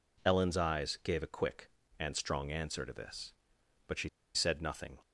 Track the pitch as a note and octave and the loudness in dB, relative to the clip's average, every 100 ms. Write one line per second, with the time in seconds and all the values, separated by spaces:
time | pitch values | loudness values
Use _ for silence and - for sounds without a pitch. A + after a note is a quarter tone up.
0 | _ _ F#2+ F#2 F#2 F2 E2 D#2 C#2 - | _ _ 4 6 4 4 2 0 -2 -4
1 | - E2 D2+ - C#2+ - - _ _ - | -2 -2 -4 -2 -2 -2 -20 _ _ -6
2 | D2+ D2 - D2 C#2+ D#2 D#2 - B1+ - | -4 -4 -2 -2 -2 -4 -4 -4 -6 -8
3 | - - - _ _ _ _ _ - D2+ | -10 -10 -14 _ _ _ _ _ -6 -4
4 | D#2+ _ _ - F2 D#2 D#2 C2+ - C2+ | -4 _ _ 2 4 2 0 -4 -10 -12
5 | _ | _